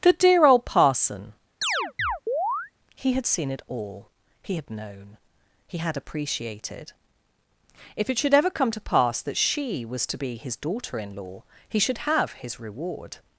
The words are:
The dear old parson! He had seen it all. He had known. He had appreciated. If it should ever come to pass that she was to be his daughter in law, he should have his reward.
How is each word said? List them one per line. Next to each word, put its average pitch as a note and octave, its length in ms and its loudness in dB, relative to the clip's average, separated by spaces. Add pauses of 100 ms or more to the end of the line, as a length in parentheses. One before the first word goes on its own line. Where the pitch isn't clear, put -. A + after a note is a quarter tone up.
The F4+ 120 8
dear F4+ 340 8
old B3 180 8
parson! A#2 680 2 (1600)
He C4 160 -2
had B3 160 -2
seen C#3 240 -2
it C3+ 160 -6
all. G#2 400 -8 (340)
He G3 140 -4
had D#3+ 160 -6
known. G#2 480 -10 (480)
He - 120 -8
had D#3+ 200 -4
appreciated. A#2+ 960 -8 (1040)
If G#3 140 -2
it B3 80 0
should C#4 160 4
ever D4 160 6
come A#3+ 220 0
to G#3 100 -8
pass B2 400 2
that C3+ 160 -6
she G#3+ 480 -2
was B2 220 -4
to C#3+ 100 -6
be B2+ 220 -4
his B2 180 -8
daughter E3+ 420 -6
in G2+ 160 -6
law, F#2+ 300 -10 (240)
he A3 100 -2
should A#3 220 0
have C#4+ 340 0
his - 260 -10
reward. A#2 600 -8 (180)